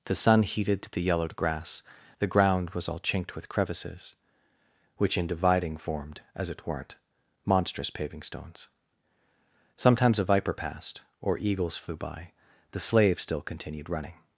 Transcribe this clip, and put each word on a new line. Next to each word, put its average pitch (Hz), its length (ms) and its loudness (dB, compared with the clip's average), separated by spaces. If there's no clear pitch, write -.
The 101 100 0
sun 110 280 6
heated 101 480 -2
the 92 100 -2
yellowed 85 340 0
grass; 80 480 -2
the 104 80 0
ground 92 440 4
was - 180 -4
all 82 100 -4
chinked - 360 -4
with - 140 -12
crevices 85 680 -4
which 98 160 2
in 87 80 0
dividing 87 520 2
formed, 76 440 -8
as 90 140 -4
it - 180 -10
weren't, 73 300 -8
monstrous 92 440 0
paving 76 320 -8
stones. 73 460 -10
Sometimes 120 420 4
a 95 60 2
viper 98 280 2
passed, - 500 -8
or 95 180 0
eagles 92 380 -2
flew - 180 -8
by; 78 380 -10
the 95 80 -2
slave 104 400 4
still 78 180 -2
continued 78 500 -8
running. 80 300 -6